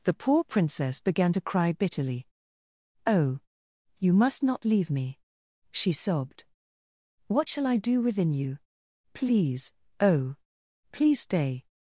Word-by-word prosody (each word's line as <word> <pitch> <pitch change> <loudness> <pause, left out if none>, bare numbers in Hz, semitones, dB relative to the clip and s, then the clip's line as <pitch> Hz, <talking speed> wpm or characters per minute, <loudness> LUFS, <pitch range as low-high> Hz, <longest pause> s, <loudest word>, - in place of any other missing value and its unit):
The 180 - +2
poor 285 - +2
princess 150 - 0
began 180 -2 +2
to 190 +2 -1
cry 175 -2 0
bitterly. 145 -8 -3 0.8
'Oh! 150 -11 +2 0.6
you 185 -3 +3
must 250 +8 +4
not 255 -3 0
leave 210 -7 +2
me!' 135 -1 -4 0.5
she 185 - +1
sobbed. 150 -5 -2 0.8
'What 305 +1 +1
shall 280 -2 0
I 250 -2 +2
do 240 +4 +1
within 200 -10 +1
you? 140 0 -4 0.5
Please, 185 - 0 0.3
oh! 140 -9 +3 0.6
please 300 -2 +3
stay.' 135 -8 -2
180 Hz, 125 wpm, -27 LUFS, 140-225 Hz, 0.8 s, must